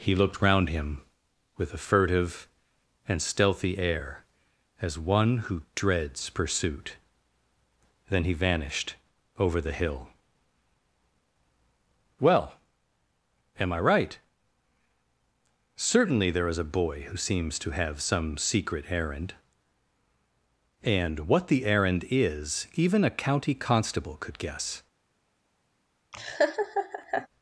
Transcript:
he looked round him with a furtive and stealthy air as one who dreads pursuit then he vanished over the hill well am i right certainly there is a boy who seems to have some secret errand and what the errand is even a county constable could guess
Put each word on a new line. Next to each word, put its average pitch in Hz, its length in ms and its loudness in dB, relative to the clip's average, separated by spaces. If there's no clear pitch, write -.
he 98 140 2
looked 95 260 2
round 98 280 6
him 73 340 -4
with 85 180 -4
a - 80 -10
furtive 90 640 2
and 87 140 0
stealthy 95 560 0
air 82 480 -4
as 80 160 -4
one 104 480 2
who 87 160 -4
dreads 85 560 0
pursuit - 640 -4
then 92 140 2
he 87 260 0
vanished 76 460 -2
over 87 240 2
the 76 100 -4
hill 71 380 -4
well 139 360 4
am 92 120 0
i 85 80 -2
right 156 380 2
certainly 139 560 4
there 87 180 2
is 82 80 -2
a 78 160 -4
boy 80 280 0
who - 160 -10
seems 85 420 -2
to 80 180 -6
have 76 240 -4
some 80 380 -2
secret 85 500 -2
errand 80 460 -4
and 85 460 0
what 170 200 2
the 131 160 2
errand 98 460 2
is 76 640 -2
even 180 300 2
a 139 80 2
county 143 420 -2
constable 107 640 0
could - 220 -10
guess - 420 -8